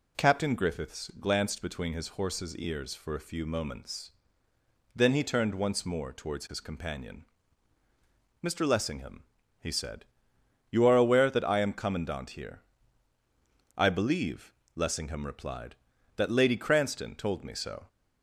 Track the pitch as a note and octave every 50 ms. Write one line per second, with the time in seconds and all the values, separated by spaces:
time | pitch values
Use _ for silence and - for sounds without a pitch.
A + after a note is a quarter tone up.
0 | _ _ _ - - C#3+ C#3 - E3 D3 B2 - F#2+ E2+ - - D#2 - - -
1 | - - - - - G2 G2+ G2+ G2+ G2+ - - - F2 - - F2 E2 D#2+ E2
2 | D#2+ - - - G2 F#2 - - F#2+ E2+ - - D#2+ E2+ D#2 C#2+ C2+ C2 - -
3 | - D#2+ D2+ C#2+ - - - E2 D#2+ D#2 E2 E2 D#2+ C#2+ B1 B1 - - - -
4 | - - _ _ _ _ _ _ _ _ _ _ _ _ _ _ _ _ _ A2+
5 | A#2+ B2+ C3 D3 C#3+ - - B2 A2+ G#2+ G2 F#2+ G2+ G2+ G2 - - F2+ F2 E2
6 | C#2+ C2 - - - D#2+ D2 C#2+ - - - - _ - D2+ C#2 - E2 D2+ C2+
7 | B1+ A1 G1+ D2+ D#2 _ _ _ _ _ _ _ _ _ _ _ _ _ _ _
8 | _ _ _ _ _ _ _ _ - E3+ - - E3 C#3+ B2 G#2 - - D#2 C#2
9 | C2+ A1+ G1+ - - _ _ _ _ _ _ _ - E2 D2+ - - A#1+ A1 -
10 | - _ _ _ _ _ _ _ _ _ _ _ _ _ - A2+ A#2 B2 B2+ B2
11 | B2 A#2+ B2 B2+ C3+ C3+ C3 B2 - - G#2 G#2 G#2 G2+ G2 - - G2+ F#2+ F2+
12 | E2 - D2 C2+ C2 - - - C2 G1+ - - _ _ _ _ _ _ _ _
13 | _ _ _ _ _ _ _ _ _ _ _ _ _ _ _ - F#2+ G2 F2+ F#2
14 | G2+ B2+ E3 F#3 B2 D#2+ A#1+ - - - _ _ _ _ _ D#2+ E2+ D#2+ - -
15 | D#2+ C#2+ D#2 D2 D2 C#2+ C#2 - - C#2+ B1+ B1 A#1+ B1 - _ _ _ _ _
16 | _ _ _ - G#2 F2+ A2+ B2+ C3 B2+ B2 G#2 - - D3+ D3+ C#3+ A#2+ - -
17 | - A1+ - - - G#2 F#2+ - - B1+ A1+ - - - G1+ - - _ _ _
18 | _ _ _ _